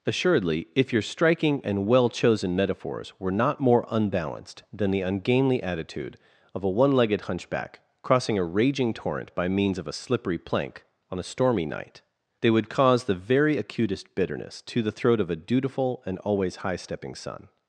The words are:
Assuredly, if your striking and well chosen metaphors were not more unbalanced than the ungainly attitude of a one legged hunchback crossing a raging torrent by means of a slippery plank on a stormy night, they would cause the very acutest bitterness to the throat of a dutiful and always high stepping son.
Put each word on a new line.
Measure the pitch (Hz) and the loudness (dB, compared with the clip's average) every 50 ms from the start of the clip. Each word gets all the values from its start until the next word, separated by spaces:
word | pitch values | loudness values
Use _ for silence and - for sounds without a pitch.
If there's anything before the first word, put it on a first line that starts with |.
| _ | _
Assuredly, | 123 - - - 185 175 131 92 82 78 80 - _ _ | -4 -4 0 2 2 2 4 2 2 -2 -2 -4 _ _
if | 131 131 - | 0 0 2
your | 127 110 101 | 0 0 0
striking | - - - 170 160 170 - 160 151 143 131 - | -2 -2 2 2 2 2 2 2 0 0 0 -2
and | 101 101 98 101 | -2 -2 0 2
well | 104 123 131 123 113 | 4 4 4 4 2
chosen | - - - 120 113 98 - 92 90 | 0 2 2 4 4 2 0 0 2
metaphors | 92 98 92 87 - - 73 65 57 57 - - _ | 2 2 0 -2 -6 -6 -8 -8 -8 -10 -14 -14 _
were | 98 92 | -4 -2
not | 95 104 120 143 139 - | 0 2 0 0 0 2
more | 135 123 120 117 - - | 4 4 4 4 4 0
unbalanced | 110 110 107 101 98 90 80 71 60 55 - - - - _ _ - | 0 0 0 0 0 -2 -2 -4 -6 -8 -14 -16 -20 -20 _ _ -6
than | 101 107 98 | -2 0 0
the | 95 98 90 | 0 0 0
ungainly | 92 98 98 92 - 123 131 135 135 127 120 | -2 -2 -2 0 2 2 4 4 2 0 0
attitude | - 90 87 82 78 - - 80 67 60 - _ _ _ _ _ _ _ _ | -2 -4 -4 -6 -6 -8 -8 -8 -8 -10 -12 _ _ _ _ _ _ _ _
of | 95 90 | -4 -2
a | 98 | -2
one | 92 107 131 143 139 | 2 4 4 4 6
legged | 127 120 107 104 95 | 4 4 4 2 -2
hunchback | - - 95 85 - _ 82 67 55 - - _ _ _ _ _ | -2 -6 -6 -6 -6 _ -6 -6 -6 -8 -14 _ _ _ _ _
crossing | - - 131 127 - - 113 | 0 2 2 2 2 0 0
a | 98 90 | 0 -2
raging | 82 87 101 117 139 143 139 127 113 - | 0 0 2 0 2 0 0 -2 -2 -2
torrent | - - 95 76 65 57 - _ | -4 -6 -6 -6 -6 -8 -6 _
by | - 87 | -2 -2
means | 90 95 98 101 98 92 | 0 2 2 2 2 0
of | 90 80 | -2 -6
a | 73 - | -8 -10
slippery | - - - 123 113 - 107 85 82 | -10 -4 -4 -4 -2 -2 -4 -4 -4
plank | _ - - 101 76 64 - - _ _ _ _ _ _ | _ -4 -2 -2 -2 -4 -10 -18 _ _ _ _ _ _
on | 92 92 | -8 -8
a | 87 | -8
stormy | - - - 131 127 120 95 80 | -8 -2 0 0 2 2 0 -2
night, | 73 65 50 - - _ - _ _ _ _ _ _ _ _ | -4 -6 -8 -10 -14 _ -20 _ _ _ _ _ _ _ _
they | - 117 | 2 4
would | 110 110 110 | 4 4 2
cause | - - - 135 127 127 120 - | 0 0 4 4 6 4 4 2
the | - 98 | -2 -4
very | 90 92 104 127 139 147 151 151 117 | -4 0 0 2 2 4 2 0 -2
acutest | 104 - - - 117 95 98 87 - _ _ | -4 -6 -4 -2 -2 -2 -2 -6 -8 _ _
bitterness | 98 90 78 76 62 50 50 - - | -2 -2 -2 -2 -8 -10 -12 -14 -18
to | _ - - 123 | _ -4 -4 -2
the | 110 107 | -2 -2
throat | 104 - - 123 117 107 | -4 0 2 2 2 2
of | 95 82 | 0 -2
a | 87 | -4
dutiful | 80 78 - 117 131 131 127 - - 131 127 123 - _ | -6 -2 -2 0 0 0 -2 -4 -4 -4 -4 -4 -6 _
and | 95 92 92 | -8 -8 -4
always | - 104 104 98 95 92 - | -2 -2 0 0 0 -2 -4
high | - - 98 90 87 | -4 -6 -6 -6 -6
stepping | - - 82 - - 67 - | -6 -10 -10 -10 -10 -12 -12
son. | - - - 50 50 - 98 _ _ _ | -12 -12 -12 -14 -14 -18 -20 _ _ _